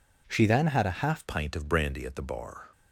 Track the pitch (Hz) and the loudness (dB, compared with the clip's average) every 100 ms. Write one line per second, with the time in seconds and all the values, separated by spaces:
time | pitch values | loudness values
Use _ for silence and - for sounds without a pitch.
0 | _ _ _ - 107 117 160 135 98 87 | _ _ _ 2 6 6 4 2 0 0
1 | 143 160 - - 76 80 73 80 73 65 | -2 -2 -4 -4 -4 -6 0 2 2 -4
2 | 62 - 67 55 57 - - _ _ | -8 -8 -8 -8 -8 -14 -18 _ _